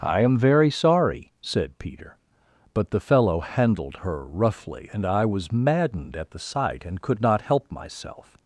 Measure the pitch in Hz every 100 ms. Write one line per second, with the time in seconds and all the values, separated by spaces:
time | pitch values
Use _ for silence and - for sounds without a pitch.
0 | 76 90 120 127 131 147 151 - 160 175
1 | 135 - - _ - - 73 _ - -
2 | - _ _ _ _ _ _ 110 101 -
3 | - 135 110 82 - - 120 104 69 -
4 | 90 76 67 80 113 - - 64 - 104
5 | 95 98 113 98 85 117 131 165 165 95
6 | 76 90 80 - - 139 120 65 87 92
7 | - 113 117 107 - 143 _ - - -
8 | - - - _